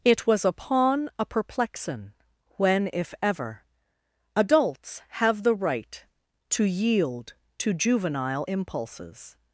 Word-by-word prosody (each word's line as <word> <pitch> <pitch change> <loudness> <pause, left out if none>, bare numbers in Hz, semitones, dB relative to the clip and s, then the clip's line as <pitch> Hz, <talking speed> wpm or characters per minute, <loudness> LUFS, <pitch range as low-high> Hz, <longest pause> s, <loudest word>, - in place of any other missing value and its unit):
It 235 -2 +5
was 220 -4 +4
upon 260 - +2
a 220 - -1
perplexin, 200 - -4 0.4
when 195 0 +3
if 175 0 -5
ever, 130 - -3 0.7
adults 260 +10 +2 0.2
have 225 -2 +3
the 235 - +5
right 195 -4 -4 0.5
to 230 - +3
yield 185 - 0 0.2
to 215 - +1
juvenile 150 - 0
impulses. 115 - -7
195 Hz, 105 wpm, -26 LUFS, 155-230 Hz, 0.7 s, It